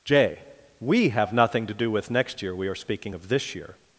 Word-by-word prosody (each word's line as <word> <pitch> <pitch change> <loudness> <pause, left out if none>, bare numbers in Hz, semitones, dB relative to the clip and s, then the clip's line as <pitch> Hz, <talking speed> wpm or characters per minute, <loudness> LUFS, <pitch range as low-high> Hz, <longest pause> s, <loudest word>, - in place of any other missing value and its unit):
J. 145 0 +4 0.4
We 175 - +4
have 105 -4 0
nothing 115 -1 +3
to 105 - -7
do 115 +1 -1
with 105 -2 -2
next 125 +2 0
year; 95 -2 -5
we 95 +1 -4
are 95 - -3
speaking 100 +1 -7
of 90 +1 -14
this 135 +2 0
year. - - -13
110 Hz, 225 wpm, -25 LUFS, 100-130 Hz, 0.4 s, J